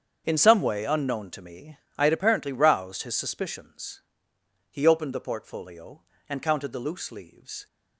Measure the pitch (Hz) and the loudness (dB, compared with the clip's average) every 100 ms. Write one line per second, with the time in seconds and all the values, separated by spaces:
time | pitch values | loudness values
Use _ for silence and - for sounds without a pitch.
0 | _ _ - 156 214 220 131 104 110 151 | _ _ -2 4 6 6 4 0 0 0
1 | 135 113 98 - 90 87 151 151 _ - | 0 -4 -6 -14 -14 -14 -16 -20 _ 0
2 | 147 156 202 196 143 123 156 110 95 - | 2 4 2 0 -2 4 4 4 -2 -10
3 | 123 - 135 - 92 - - - - - | -6 -6 -6 -6 -6 -8 -14 -14 -14 -14
4 | _ _ _ _ _ _ _ - 151 165 | _ _ _ _ _ _ _ 4 4 6
5 | 151 127 - 110 - 110 90 85 87 151 | 0 -6 -4 -6 -6 -10 -10 -14 -16 -18
6 | _ _ _ 143 160 151 135 123 127 180 | _ _ _ -4 0 0 -2 -4 -6 -6
7 | - 110 85 - - - - _ _ | -10 -12 -16 -20 -16 -16 -16 _ _